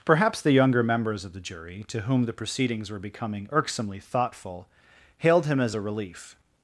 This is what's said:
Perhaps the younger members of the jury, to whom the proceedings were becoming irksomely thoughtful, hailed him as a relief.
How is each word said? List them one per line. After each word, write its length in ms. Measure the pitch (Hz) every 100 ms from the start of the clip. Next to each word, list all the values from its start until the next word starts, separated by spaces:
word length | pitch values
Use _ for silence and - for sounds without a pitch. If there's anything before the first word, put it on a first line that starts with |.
Perhaps 380 | - 156 220 -
the 100 | 156
younger 320 | 131 131 123
members 400 | 117 117 110 107
of 100 | 95
the 60 | 95
jury, 460 | 90 87 85 92 104
to 140 | 113
whom 240 | 107 131
the 80 | 117
proceedings 560 | - 110 - 127 110 107
were 100 | 104
becoming 480 | 101 - 113 104 101
irksomely 480 | 151 - - 107 98
thoughtful, 680 | - 127 120 - 95 90 90 _ _ _ _ _
hailed 280 | 160 175
him 140 | 151 139
as 160 | 120
a 60 | 107
relief. 580 | 101 107 98 - - - _ _